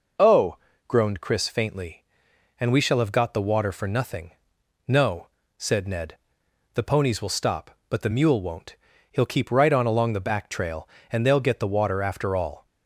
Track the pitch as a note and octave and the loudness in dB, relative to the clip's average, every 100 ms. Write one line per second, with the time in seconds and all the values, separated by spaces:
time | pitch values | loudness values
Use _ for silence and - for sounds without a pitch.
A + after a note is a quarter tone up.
0 | _ - G#3 F#3 F#2 - _ _ _ A#2+ | _ 4 6 6 2 -6 _ _ _ 2
1 | G#2+ G2+ - A2 - - A2 F#2+ F2 - | 2 -2 -4 -4 -2 -4 -4 -6 -12 -12
2 | _ _ _ _ _ _ A#2+ C3+ - C3 | _ _ _ _ _ _ 2 2 2 0
3 | G#2+ A#2+ A#2+ A2 G2+ G#2+ G#2 - G2+ A2+ | 2 0 0 -2 0 0 -2 -4 -4 -4
4 | B2 F#2+ E2 _ _ _ _ _ - C3+ | -6 -10 -14 _ _ _ _ _ 0 2
5 | B2+ F2 - _ _ _ - A2 G2 F2+ | 2 -2 -12 _ _ _ -2 -2 -2 -8
6 | D#2+ - _ _ _ _ _ - - D3 | -8 -14 _ _ _ _ _ -8 0 0
7 | C#3 G#2+ G2+ - A#2+ E2 - _ _ A2+ | 2 -2 -4 -4 -2 -4 -10 _ _ -4
8 | A2 A2+ D#3 A#2+ F2+ E2 - - _ _ | -2 0 2 2 -2 -10 -16 -20 _ _
9 | _ - B2 C#3+ - B2 D3+ C#3 A#2 A2+ | _ -2 0 0 0 4 4 4 2 0
10 | A#2 G#2 G2 G#2 - - F2 D#2+ - - | 0 -2 -2 -4 -4 -6 -4 -6 -12 -20
11 | _ A#2 A#2+ C#3+ B2+ A#2 G#2 G2+ G#2 F#2+ | _ -2 2 2 2 -2 -2 0 0 -2
12 | G2 - G2+ F#2 D#2+ D2 _ _ | -4 -4 -2 -2 -4 -8 _ _